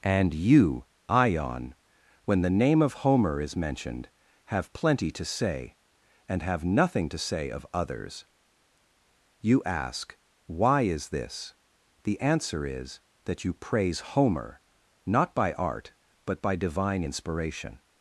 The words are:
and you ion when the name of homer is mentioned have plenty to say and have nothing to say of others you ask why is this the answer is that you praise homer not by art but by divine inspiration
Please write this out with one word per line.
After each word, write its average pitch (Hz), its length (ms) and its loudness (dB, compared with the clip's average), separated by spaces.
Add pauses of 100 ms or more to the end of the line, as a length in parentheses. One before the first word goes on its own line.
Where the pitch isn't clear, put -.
and 95 300 2
you 85 520 6 (220)
ion 76 680 0 (500)
when 98 160 4
the 90 80 2
name 131 320 6
of 143 120 2
homer 107 500 2
is 73 140 -6
mentioned 64 540 -6 (360)
have - 280 -4
plenty 131 380 0
to - 120 -10
say 71 520 -6 (520)
and 92 140 -2
have 85 220 -2
nothing 98 460 0
to - 80 -8
say 76 320 -6
of 60 220 -10
others 65 540 -8 (1120)
you 117 240 4
ask 73 520 -6 (300)
why 120 360 2
is 85 280 -2
this - 440 -8 (500)
the 104 160 -4
answer 131 460 -2
is 65 340 -10 (240)
that 90 200 -6
you 87 100 -2
praise 92 460 -2
homer 85 640 0 (440)
not 120 280 0
by 95 200 0
art 67 400 -4 (320)
but 95 160 -4
by 98 140 0
divine 95 480 -2
inspiration 78 760 -6 (220)